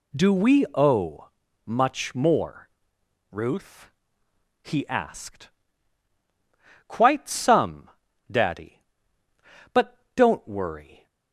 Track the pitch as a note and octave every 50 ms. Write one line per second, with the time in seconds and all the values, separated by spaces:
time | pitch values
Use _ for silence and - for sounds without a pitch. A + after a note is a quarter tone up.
0 | _ _ - C3+ F#3 G3+ G3 F#3 G3 B3 C#4 C#4+ C4+ - - C3+ C#3+ D3 B2+ G#2+
1 | F2+ D#2+ D2 - - _ _ _ _ _ _ _ _ G#2 A2+ B2+ C3 C3 - -
2 | - - - B2 C3 E3 D#3+ A2+ F2 D2+ - - - _ _ _ _ _ _ _
3 | _ _ _ _ _ _ - G2+ A2+ A#2+ D#3+ G3 - - - - - _ _ _
4 | _ _ _ _ _ _ _ _ _ _ _ _ _ - E3 C#3+ C#3+ - C3 A2
5 | D2+ - - - - - _ _ - _ _ _ _ _ _ _ _ _ _ _
6 | _ _ _ _ _ _ _ _ _ _ _ _ _ _ - _ _ _ - -
7 | A3 B3+ D4+ C#4+ _ - - - - - A#3 F3+ A#2 F2 D#2 D2 - - _ _
8 | _ _ _ _ _ _ G2 A#2+ G#2+ F2+ E2 - E2 - _ _ _ _ _ _
9 | _ _ _ _ _ _ _ _ _ - - - - _ _ B3 B3 - _ _
10 | _ _ _ - B3 A#3 G3+ - _ G#2+ G2+ G2+ F#2+ E2+ D#2 D2+ D2+ - - _
11 | _ _ _ _ _ _